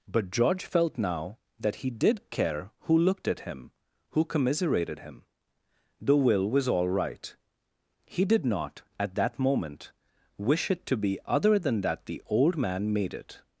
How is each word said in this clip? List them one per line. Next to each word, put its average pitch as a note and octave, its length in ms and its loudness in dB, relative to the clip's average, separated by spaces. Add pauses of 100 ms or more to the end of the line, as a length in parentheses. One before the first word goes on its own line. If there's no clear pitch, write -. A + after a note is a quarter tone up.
But F#2+ 240 0
George C#3 340 2
felt E3+ 320 0
now F2+ 400 -2 (220)
that G#2+ 180 0
he C3 120 -4
did D3+ 400 0
care E2+ 420 -2 (100)
who D#3+ 160 2
looked F3+ 300 0
at F#2+ 140 -2
him, C#2 300 -10 (400)
who D#3+ 140 2
commiserated C3 760 0
him. - 240 -16 (760)
The C#3 160 4
will G#2+ 320 4
was C3 180 0
all F2+ 220 2
right. E2+ 460 -4 (720)
He F#3 200 -2
did F#3 200 0
not F2 360 -2 (180)
at G2 160 -2
that G#2 240 -2
moment A#2 520 -2 (460)
wish B2+ 340 0
it - 160 -4
to C3 100 0
be G2 280 0
other G3 340 2
than B2+ 220 0
that F2 260 -4
the E2 180 -6
old C#3+ 320 2
man G#2 340 -2
made G#2 220 -2
it. - 280 -14 (180)